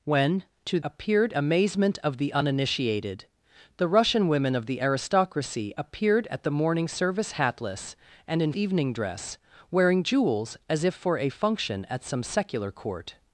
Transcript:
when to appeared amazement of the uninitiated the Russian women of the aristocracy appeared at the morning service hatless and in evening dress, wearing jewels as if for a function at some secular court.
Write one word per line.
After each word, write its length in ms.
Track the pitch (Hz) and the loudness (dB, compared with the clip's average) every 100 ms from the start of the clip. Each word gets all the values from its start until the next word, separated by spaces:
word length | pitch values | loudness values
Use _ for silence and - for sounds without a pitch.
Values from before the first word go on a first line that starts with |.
when 380 | - 147 139 190 - _ | 2 2 2 0 -4 _
to 140 | - 175 | -4 -2
appeared 520 | 147 - - 208 233 | -4 -8 0 2 2
amazement 680 | 143 147 170 202 196 196 190 | 0 2 2 2 2 0 0
of 140 | 151 127 | -4 -2
the 160 | 143 | -2
uninitiated 920 | 143 143 135 135 - 120 107 101 95 - _ _ - - - | 0 0 0 0 0 0 0 -2 -10 -14 _ _ -20 -20 -4
the 80 | 175 | 4
Russian 400 | 208 233 226 180 | 4 4 2 4
women 280 | 147 135 | 4 2
of 100 | 127 | 0
the 160 | 113 131 | -2 -2
aristocracy 960 | 135 135 - 190 185 151 131 120 104 - | 0 0 2 2 2 -2 -4 -6 -6 -8
appeared 520 | 143 - 208 220 - | -10 -2 2 2 0
at 160 | 135 | -6
the 60 | 156 | -2
morning 360 | 147 160 165 165 | 0 0 0 -2
service 460 | - 180 190 214 | -2 -2 -2 -6
hatless 640 | - 131 - 113 95 - - - - - | 0 -2 0 -8 -8 -12 -18 -20 -20 -4
and 140 | 165 | 0
in 120 | 156 | 0
evening 380 | 170 208 185 135 | 0 0 0 0
dress, 460 | 117 98 90 - - _ - - | -2 -4 -6 -12 -14 _ -20 -2
wearing 320 | 180 180 185 | 4 4 4
jewels 540 | - 269 208 107 113 - - | 2 2 2 0 -2 -12 -4
as 160 | 156 | 0
if 100 | 180 | 0
for 240 | - 185 151 | 0 -2 0
a 120 | 139 | -2
function 560 | - 214 220 - 98 95 | 0 0 0 -2 -6 -4
at 140 | 127 | -8
some 180 | - 135 | -4 -6
secular 480 | 120 - 190 120 101 | -2 -4 -2 -4 -6
court. 460 | - 113 90 - - _ | -6 -8 -8 -12 -20 _